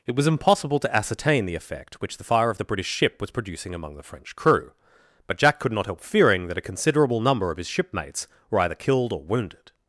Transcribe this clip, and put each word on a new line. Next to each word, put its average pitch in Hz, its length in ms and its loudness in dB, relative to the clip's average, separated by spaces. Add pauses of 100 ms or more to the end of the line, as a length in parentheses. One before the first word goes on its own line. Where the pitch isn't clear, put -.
It 123 80 -4
was 143 120 2
impossible 156 520 2
to - 160 -2
ascertain 117 500 0
the 85 100 -4
effect - 460 -12
which - 160 -8
the - 60 -18
fire 117 260 2
of 107 100 -6
the 104 60 -4
British 95 240 -4
ship - 320 -2
was 101 120 -6
producing 92 420 -8
among 78 220 -10
the 73 80 -16
French - 300 -18
crew, 101 380 2 (560)
but 98 100 -4
Jack 143 220 4
could - 120 -2
not 104 140 0
help 92 140 -6
fearing 101 480 4
that 87 100 -4
a 90 40 -4
considerable 135 580 0
number 110 320 2
of 78 60 -6
his 87 100 -8
shipmates 85 580 -6 (240)
were 107 100 2
either 87 160 2
killed 127 360 0
or 78 100 -6
wounded. 95 500 -6 (160)